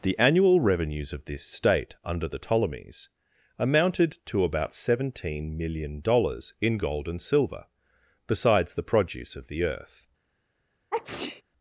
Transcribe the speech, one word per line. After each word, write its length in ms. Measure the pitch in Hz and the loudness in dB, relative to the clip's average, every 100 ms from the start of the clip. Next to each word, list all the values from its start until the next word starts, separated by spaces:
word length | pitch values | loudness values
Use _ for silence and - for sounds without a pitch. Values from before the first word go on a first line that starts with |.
The 140 | 95 - | 0 4
annual 440 | 123 170 190 180 | 4 6 6 6
revenues 520 | 113 87 78 76 73 | 4 2 0 -2 -6
of 120 | 73 | -8
this 200 | - 71 | -8 -8
State 500 | - - 110 85 - - | -6 2 4 4 0 -12
under 240 | - 85 80 | -6 -4 -4
the 120 | 71 | -6
Ptolemies 720 | - 113 98 62 50 - - _ _ _ _ - | 0 0 0 -4 -12 -16 -18 _ _ _ _ -4
amounted 600 | 123 151 180 180 165 - - | 2 2 2 2 0 0 -4
to 180 | 104 | 0
about 280 | 87 78 76 | 0 0 -4
seventeen 840 | - - 120 135 - 85 76 78 78 | -4 0 0 0 -6 -8 -6 -6 -6
million 420 | 82 80 73 73 | -4 -4 -6 -6
dollars 540 | 107 120 82 58 - _ | 0 2 2 -4 -12 _
in 160 | 113 113 | -2 0
gold 320 | 80 73 76 | -2 -4 -6
and 100 | 87 | -8
silver, 460 | - 147 107 50 - _ _ _ _ _ - | 0 0 0 -6 -16 _ _ _ _ _ -4
besides 480 | 110 120 104 85 | 0 4 4 2
the 80 | - | -6
produce 520 | - 110 90 64 60 | 2 2 2 -6 -12
of 120 | - 64 | -14 -8
the 160 | 78 | -2
earth. 440 | 82 - - - _ _ _ _ _ _ _ _ _ - - - 254 - _ _ | -2 -2 -12 -20 _ _ _ _ _ _ _ _ _ -8 -6 -8 -8 -10 _ _